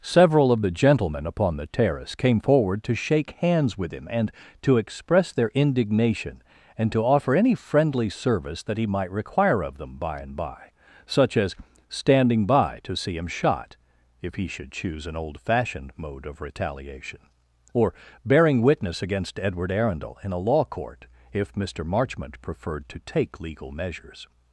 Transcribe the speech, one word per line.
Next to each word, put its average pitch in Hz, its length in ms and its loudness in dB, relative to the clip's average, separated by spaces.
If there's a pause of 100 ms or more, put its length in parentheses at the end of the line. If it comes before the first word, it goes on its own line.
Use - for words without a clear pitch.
Several 156 500 6
of 113 120 2
the 98 100 0
gentlemen 87 560 2
upon 85 300 0
the 76 100 -6
terrace 78 480 -2
came 123 240 2
forward 110 460 2
to 120 100 -2
shake 151 440 -2
hands 160 380 2
with 85 160 -4
him, 67 160 -12
and 113 220 0 (300)
to 135 160 4
express 170 560 0
their 117 160 2
indignation, 113 920 2 (360)
and 110 160 0
to 110 100 2
offer 131 320 2
any 226 180 4
friendly 143 560 2
service 85 540 -2
that 104 140 -4
he 113 100 -2
might 98 240 -2
require 113 500 0
of 69 160 -6
them 69 200 -12
by 76 220 -6
and 69 180 -12
by, 73 340 -10 (340)
such - 300 2
as 101 220 0 (320)
standing 123 560 4
by 95 400 2
to 95 100 -6
see 90 220 -6
him 85 100 -6
shot, 85 480 -2 (460)
if 90 140 -8
he 95 120 -4
should 73 240 -12
choose 78 340 -8
an 80 120 -8
old 78 240 -8
fashioned 110 560 -2
mode 73 280 -12
of 73 160 -12
retaliation; 69 760 -10 (540)
or 113 200 2 (320)
bearing 139 360 4
witness 120 420 0
against 98 340 -4
Edward 90 340 -2
Arundel 104 520 -2
in 101 80 -4
a 90 80 -4
law 123 240 2
court, - 440 -10 (260)
if 101 240 -4
Mister 98 260 -6
Marchmont 90 580 -4
preferred 80 460 -8
to - 120 -14
take - 420 -4
legal 73 320 -12
measures. - 560 -10 (240)